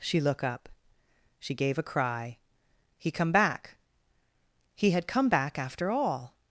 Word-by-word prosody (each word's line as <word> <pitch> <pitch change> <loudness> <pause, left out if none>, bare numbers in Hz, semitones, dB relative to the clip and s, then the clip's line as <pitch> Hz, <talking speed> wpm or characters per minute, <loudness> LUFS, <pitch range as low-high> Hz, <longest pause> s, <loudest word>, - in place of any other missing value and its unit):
She 170 - +2
look 145 -2 0
up; 125 -2 -4 0.7
she - - -5
gave 135 +2 -1
a 160 - 0
cry! 120 -5 -3 0.6
He 165 - -3
come 165 +2 0
back! 200 +3 +3 1.0
He 205 -1 +4
had 175 -1 0
come 260 +1 +3
back 145 - +2
after 135 +9 -3
all! 220 - -2
145 Hz, 150 wpm, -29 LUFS, 130-180 Hz, 1.0 s, He